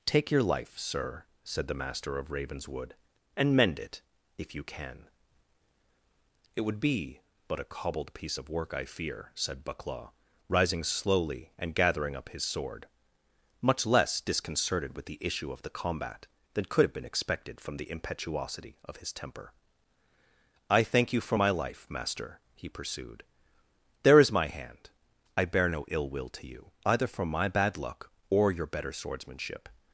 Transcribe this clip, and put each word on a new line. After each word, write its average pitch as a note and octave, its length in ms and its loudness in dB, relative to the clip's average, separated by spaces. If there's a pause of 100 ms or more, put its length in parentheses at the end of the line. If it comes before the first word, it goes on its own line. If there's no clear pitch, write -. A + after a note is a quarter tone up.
"Take D3 260 2
your C#3+ 120 6
life, C#2+ 340 0
sir," - 480 -6 (180)
said D2+ 240 -4
the C#2+ 60 -4
Master C2+ 440 -4
of C#2+ 140 -6
Ravenswood, C#2 640 -8 (420)
"and C#3 180 4
mend G2+ 240 4
it - 220 -12 (360)
if - 160 -10
you C#2+ 100 -8
can." B1+ 440 -12 (1500)
"It A2+ 60 -2
would G#2+ 180 -2
be A#2 420 -2 (260)
but D#2+ 120 -2
a - 60 -8
cobbled D2+ 480 -4
piece - 240 -8
of D2 140 -10
work, D#2+ 240 -4
I C2+ 120 -4
fear," C#2+ 500 -8
said - 280 -6
Bucklaw, - 480 -8 (360)
rising F2+ 360 4
slowly E2 760 0
and E2+ 160 -4
gathering D2+ 400 2
up - 140 -10
his - 140 -8
sword, A#1+ 440 -6 (760)
much B2+ 240 2
less A2 340 4
disconcerted D#2+ 760 -2
with D2 100 -10
the D#2 160 -10
issue D#2 300 -4
of B1+ 120 -10
the - 60 -8
combat D2 580 -4 (260)
than G2+ 120 -2
could - 200 6
have - 100 4
been B1+ 120 -8
expected - 540 -4
from - 180 -8
the - 140 -8
impetuosity - 960 -6
of - 120 -12
his - 140 -10
temper. - 440 -12 (1120)
"I A2 160 8
thank A#2+ 260 4
you A#2+ 80 2
for A2 200 0
my G2+ 140 4
life, C#2+ 380 -4
Master," - 520 -8 (140)
he - 140 -12
pursued. A#1+ 540 -10 (800)
"There D3 180 12
is B2 120 8
my E2 160 2
hand; - 420 -14 (440)
I F#2 120 4
bear F2+ 240 4
no D#2 180 -4
ill D2 220 -2
will C2 200 -6
to - 160 -14
you, - 260 -16 (120)
either A#2+ 220 4
for G2+ 180 -4
my E2 240 0
bad G2 300 2
luck B1 340 -8 (160)
or G2+ 240 4
your E2 140 -4
better C#2+ 260 -6
swordsmanship." - 760 -10 (240)